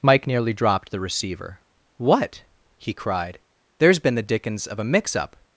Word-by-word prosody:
Mike 135 Hz, 0 st, +6 dB
nearly 120 Hz, -4 st, 0 dB
dropped 100 Hz, -3 st, 0 dB
the 100 Hz, -, -5 dB
receiver. 95 Hz, -1 st, -5 dB, 0.4 s
'What?' -, -, +2 dB, 0.3 s
he -, -, -7 dB
cried. 90 Hz, -2 st, -5 dB, 0.4 s
'There's 170 Hz, +2 st, +7 dB
been 130 Hz, -4 st, +1 dB
the 115 Hz, -, 0 dB
dickens 110 Hz, -1 st, -3 dB
of 105 Hz, -, -10 dB
a 110 Hz, -, -4 dB
mix 195 Hz, -, +1 dB
up. -, -, -4 dB
110 Hz, 175 wpm, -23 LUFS, 100-130 Hz, 0.4 s, There's